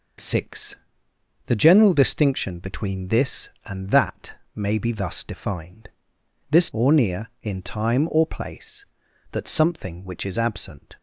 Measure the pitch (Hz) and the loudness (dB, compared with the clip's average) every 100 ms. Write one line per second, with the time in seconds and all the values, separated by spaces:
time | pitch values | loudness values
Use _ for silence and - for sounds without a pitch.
0 | _ - - 107 - - - - _ _ | _ -4 0 0 -2 -4 -4 -6 _ _
1 | _ _ _ _ - 117 156 196 214 143 | _ _ _ _ -4 4 6 8 6 4
2 | 131 - 143 131 - 87 92 - 101 95 | 2 2 0 0 -6 -6 -6 -4 -4 -4
3 | 92 110 139 - - _ - 95 95 135 | 0 0 2 0 -4 _ -10 -8 2 2
4 | 95 _ - - _ 110 101 107 117 110 | 2 _ -14 -14 _ -4 -2 0 -2 -2
5 | 90 - - 95 113 90 82 110 - _ | -2 -2 -4 -4 -4 -4 -8 -16 -20 _
6 | _ _ _ _ _ 156 - 113 127 156 | _ _ _ _ _ 2 2 0 4 4
7 | 104 90 117 _ 110 95 - 107 110 123 | 2 -2 -8 _ -6 -6 -6 -2 0 0
8 | 160 156 160 - 82 80 - - - _ | 2 0 0 -4 -8 -8 -10 -10 -12 _
9 | _ _ - 107 - - 160 165 95 85 | _ _ -8 -6 -2 2 2 0 -10 -8
10 | 95 90 101 92 113 - - 71 _ - | -10 -6 -4 0 -2 -2 -8 -10 _ -20